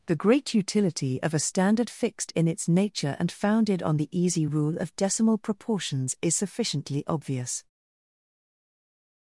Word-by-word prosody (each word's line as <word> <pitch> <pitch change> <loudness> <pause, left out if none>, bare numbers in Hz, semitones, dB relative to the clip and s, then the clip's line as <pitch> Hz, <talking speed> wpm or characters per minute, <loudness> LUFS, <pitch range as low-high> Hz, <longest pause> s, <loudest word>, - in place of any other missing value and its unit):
The 170 - +2
great 240 - +3
utility 180 - 0
of 165 - -2
a 155 - +2
standard 210 +8 +2
fixed 235 -3 -4
in 165 0 +2
its 165 +2 -2
nature 175 -6 +1
and 175 0 0
founded 205 -3 +1
on 155 -2 +1
the 150 0 -1
easy 175 -3 +2
rule 150 +1 0
of 175 -3 -6
decimal 220 +3 +3
proportions 185 - -3
is 165 - +2
sufficiently 165 - -2
obvious. 135 -5 -4
175 Hz, 145 wpm, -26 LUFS, 150-210 Hz, -, great